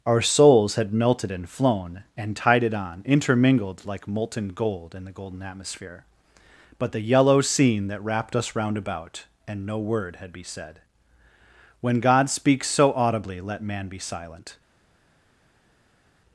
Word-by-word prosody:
Our 115 0 +2
souls 115 -8 +6
had 110 -3 -3
melted 115 -1 0
and 90 -2 -10
flown 100 -9 -2 0.2
and 105 -1 -7
tided 120 +1 +3
on, 95 -3 -9
intermingled 130 -8 +2
like 100 0 -11
molten 110 0 -6
gold 95 -4 -6
in 95 0 -14
the 95 - -16
golden 95 -1 -14
atmosphere 95 -1 -13 0.8
but - - -4
the 110 - -4
yellow 135 +5 +4
scene 120 -8 +2
that 100 0 -10
wrapped 110 +1 -4
us 120 -1 -3
round 105 -1 -3
about, 100 -1 -9 0.2
and 100 -2 -10
no 105 0 -6
word 105 -5 -5
had 95 -3 -17
be 90 - -16
said. 90 - -14 1.0
When 120 0 -1
God 130 +3 +4
speaks 140 0 +1
so 140 -2 +4
audibly 110 -7 -2
let 100 +3 -9
man 100 -2 -8
be 95 0 -15
silent. 85 -2 -12
105 Hz, 150 wpm, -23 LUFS, 95-120 Hz, 1.0 s, souls